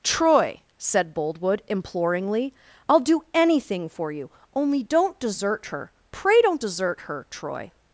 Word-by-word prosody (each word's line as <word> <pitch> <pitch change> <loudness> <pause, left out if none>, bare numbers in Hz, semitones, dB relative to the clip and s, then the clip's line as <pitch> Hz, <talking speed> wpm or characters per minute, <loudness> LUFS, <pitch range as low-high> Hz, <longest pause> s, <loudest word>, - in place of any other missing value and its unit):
"Troy," 325 -3 +4 0.2
said 180 -6 0
Boldwood, 165 +6 -2
imploringly, 195 +5 -2 0.4
"I'll 310 +3 +8
do 315 +3 +2
anything 280 - +2
for 160 -1 -7
you, 145 -4 -10 0.2
only 285 0 0
don't 335 - +1
desert 205 -3 -3
her; - - -9 0.2
pray 415 +4 +5
don't 370 - +2
desert 185 -6 -3
her, - - -10
Troy." - - -10
215 Hz, 135 wpm, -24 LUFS, -, 0.4 s, I'll